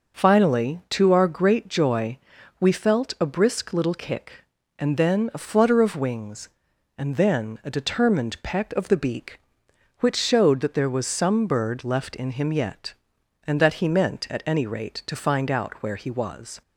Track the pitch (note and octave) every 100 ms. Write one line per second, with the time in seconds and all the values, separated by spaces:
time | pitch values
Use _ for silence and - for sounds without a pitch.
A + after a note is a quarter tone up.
0 | _ - F#3+ G#3 F#3 A#2+ A#2+ E3+ _ -
1 | F#3+ F3+ F#3 D3+ F#3+ A3+ - - C#3+ A#2
2 | A2+ B2 _ - - _ F#3 F3+ G#3+ A3
3 | C4 - D#3 D3 A3 - - F3 E3 F3
4 | - C3 - - _ _ _ _ C#3+ C#3+
5 | E3 G3 A3+ - - G#3+ A#3 A#3 A3 D#3+
6 | C3 A#2 G#2 G#2 - _ _ _ _ -
7 | C#3 C3+ G3+ C#3 A2 A2+ D3 C#3 - -
8 | A#3+ F3+ A#2 - - F#3 G#3+ - F#3+ F3+
9 | C3+ A2+ - - _ _ _ _ _ _
10 | B3 - - A#3+ F3+ C3+ C#3+ - C3+ C3
11 | B2 - F3 G#3+ G#3+ C3 A2 B2 A#2+ C3
12 | - - B2+ B2 D3+ D#3 G#2+ - - -
13 | _ _ _ _ - D3 D#3+ - E3 F3
14 | C#3 - - B2 - D#3+ A2+ A2 A2 -
15 | - C#3+ D3+ C#3 C3+ C3 - - A2 G2+
16 | A#2+ A#2+ G#2 - - - _